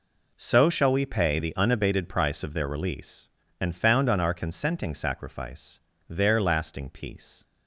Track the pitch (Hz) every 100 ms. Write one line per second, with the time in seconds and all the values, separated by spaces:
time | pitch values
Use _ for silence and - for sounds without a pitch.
0 | _ _ _ _ - 117 160 - 135 135
1 | 139 - 82 76 82 92 107 120 98 98
2 | 90 92 73 76 73 80 71 71 92 67
3 | - - - _ _ _ 87 85 113 120
4 | 135 98 85 87 82 - 151 170 85 76
5 | 73 67 67 - 62 65 - - _ _
6 | _ 85 101 113 92 80 80 - 67 -
7 | 64 57 - - _ _